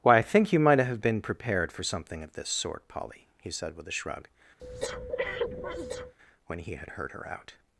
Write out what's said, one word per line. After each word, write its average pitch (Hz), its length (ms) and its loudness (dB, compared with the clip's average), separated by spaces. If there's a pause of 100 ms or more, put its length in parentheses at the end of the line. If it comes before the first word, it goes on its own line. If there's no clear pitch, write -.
"Why, 120 160 10
I 113 40 8
think 208 300 4
you 170 80 6
might 147 200 8
have 127 220 -2
been 110 200 2
prepared 98 500 -2
for - 120 -10
something 82 400 -6
of 78 100 -16
this - 160 -10
sort, - 380 -4
Polly," - 420 -12 (100)
he - 120 -10
said 80 260 -6
with 80 100 -14
a - 40 -10
shrug, - 360 -6 (2250)
when 87 140 -8
he 80 160 -10
had - 140 -14
heard - 220 -8
her - 160 -12
out. - 260 -12 (260)